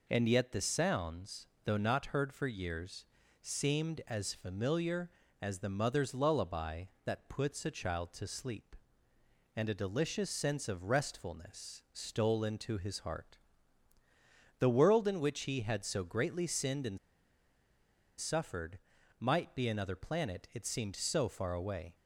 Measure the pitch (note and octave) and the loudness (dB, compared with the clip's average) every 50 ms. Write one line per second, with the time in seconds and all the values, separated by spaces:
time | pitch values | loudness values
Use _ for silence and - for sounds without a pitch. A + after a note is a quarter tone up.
0 | _ _ A#2+ A#2+ A#2+ A2+ A#2+ B2 B2 - - G2+ - - - - D#3+ G3 F3 F2 | _ _ 2 4 6 6 6 4 4 2 -2 -2 0 0 2 2 2 2 2 0
1 | E2+ D#2+ D#2+ F2 F#2 - - - - _ _ _ _ - G#2+ G#2 G#2 A2 B2 C#3 | -2 -4 -6 -8 -10 -10 -12 -14 -16 _ _ _ _ 0 2 2 4 4 2 2
2 | - - - C#3+ C#3 C3+ - - C#3+ C3 A2+ F#2+ F2+ F2 E2 E2 F2 F#2+ - - | 0 0 0 0 0 0 -2 -4 -4 -4 -2 -2 -2 -2 -2 -2 -4 -8 -10 -16
3 | - _ _ _ _ _ _ _ - - - - - C#3 C#3+ D3+ D#3+ E3 D#3+ - | -18 _ _ _ _ _ _ _ -8 -6 -4 0 2 2 2 2 0 -2 -4 -6
4 | - - A#2+ G#2+ F#2+ - - - - F#2 F2+ G2+ A2+ C3+ D#3+ E3+ E3+ E3+ F3 F3 | -6 -4 -2 -2 -2 -4 -6 -6 -8 -6 -2 0 2 2 2 2 2 0 -2 -2
5 | F3 E3+ _ _ _ _ _ _ G2+ G2+ G2 F2+ - G2+ G2 G2 A2 B2 B2 D3 | -4 -6 _ _ _ _ _ _ -4 -4 -4 -2 -4 -2 0 2 2 2 4 2
6 | C#3 - - B2+ C#3 D#3 D#3+ C3 F#2+ F2 F2 E2 D#2+ D#2+ D#2+ E2 F#2 - _ _ | 2 2 0 2 2 4 4 4 2 0 -2 -4 -2 -2 -4 -6 -8 -10 _ _
7 | _ B2 G2+ - _ _ - - C3+ D3 - - - D#3+ - - - F#2 F2 E2+ | _ -4 -4 -4 _ _ -4 -2 -2 -2 -2 -4 -6 -6 -6 -2 -2 -2 0 0
8 | F2 - - - G#2 F#2+ - - - C3 A2+ - _ _ - - _ _ _ _ | -2 -4 -6 -10 -8 -8 -8 -6 -6 -6 -6 -6 _ _ -20 -20 _ _ _ _
9 | _ _ _ _ _ _ _ _ _ _ _ A2+ A2 G#2+ G#2+ G2 G#2 F#2 G2 C3+ | _ _ _ _ _ _ _ _ _ _ _ -2 0 0 0 0 -2 0 2 0
10 | D#3+ - - - G3+ - - - - C#3+ C#3+ C#3+ - - G2 F2 F2+ G2 B2 C#3+ | 0 0 0 -2 -2 -2 -2 -2 0 0 0 0 -2 -4 -4 -4 0 2 2 2
11 | C#3 - - - - F#2 E2 E2 E2+ - - - - - - - _ _ _ - | 2 0 -10 -8 -10 -10 -8 -10 -14 -16 -14 -14 -14 -14 -14 -16 _ _ _ -12
12 | - - - - A2 A2 A2+ A2 A2 G#2+ G#2+ G#2 - - A#2 G2 F2 G#2 F#2+ - | -12 -4 0 2 4 4 4 4 2 -2 -2 -4 -4 -4 -4 -2 -2 -4 -6 -6
13 | - E2+ D#2+ D#2+ - - - _ _ _ _ _ _ _ _ _ _ _ _ _ | -4 -4 -6 -6 -8 -14 -20 _ _ _ _ _ _ _ _ _ _ _ _ _
14 | _ _ _ _ _ - - - - - _ _ B2+ B2+ A#2+ B2 D3+ F#3+ A3 A#3 | _ _ _ _ _ -20 -20 -20 -20 -20 _ _ 4 6 8 8 8 8 8 6
15 | G#3 G#3 G3 F3 C#3+ D3 C#3+ - - C#3 C3+ C3 G#2+ G#2+ A2+ G2 - - - G2+ | 4 2 0 2 0 0 0 -2 -4 -2 -2 -2 0 0 -2 -2 -2 -2 -2 -2
16 | F2+ F2 - G#2+ C3+ E3+ - F3+ F3 D#3+ - - - C3 C3+ C#3+ C3+ A2+ G2 F#2+ | -2 0 0 0 0 0 0 -2 -2 -2 -2 -2 0 0 -2 -2 -2 -4 -4 -6
17 | _ _ _ _ _ _ _ _ _ _ _ _ _ _ _ _ _ _ _ _ | _ _ _ _ _ _ _ _ _ _ _ _ _ _ _ _ _ _ _ _
18 | _ _ _ - - - D#3 D#3+ D#3+ - - F2 E2 D#2+ F#2 - _ _ _ _ | _ _ _ -8 -4 0 0 0 0 -2 -4 -4 -4 -6 -10 -14 _ _ _ _
19 | _ _ _ _ A2+ A#2+ C#3+ F3 - - - C3+ B2 A#2 A2 G#2 G2 F#2 F#2 - | _ _ _ _ 2 2 2 2 0 -2 -2 0 0 2 2 0 0 -2 -4 -6
20 | - - D#3 E3+ D#3+ G#2+ F2 - - - - A#2+ - - - C3+ A2 G2+ F#2 - | -4 -4 -2 -2 0 -2 -4 -8 -10 -10 -12 -8 -6 -4 -2 -2 -2 -4 -4 -2
21 | - - - E3 B2+ G2 - - G2 F2+ F2+ F2 F2 G2+ G2 E2+ F2 E2+ - _ | -2 0 2 2 0 0 -2 -2 -2 -2 0 -2 -2 -2 -4 -4 -6 -8 -14 _
22 | _ | _